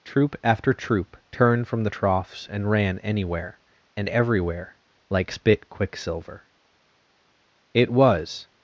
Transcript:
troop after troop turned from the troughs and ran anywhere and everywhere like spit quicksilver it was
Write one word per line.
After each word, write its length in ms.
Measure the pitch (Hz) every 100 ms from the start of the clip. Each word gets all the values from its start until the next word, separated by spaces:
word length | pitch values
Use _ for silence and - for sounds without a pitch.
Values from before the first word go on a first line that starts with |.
troop 320 | - 139 147 -
after 300 | 117 113 -
troop 420 | - - 107 87 - _
turned 360 | - 120 120 117
from 160 | 117
the 80 | 107
troughs 580 | - 101 92 87 - -
and 200 | 101 101
ran 300 | 107 101 92
anywhere 600 | 104 104 90 85 90 - _ _ _ -
and 120 | 104
everywhere 720 | 120 120 107 87 85 85 _ _ _ _
like 200 | 95 92
spit 380 | - 113 104 -
quicksilver 800 | - 98 - - 85 - - _ _ _ _ _ _ _ _ _ _ _ _ _
it 160 | 117 120
was 580 | 120 131 87 - - - _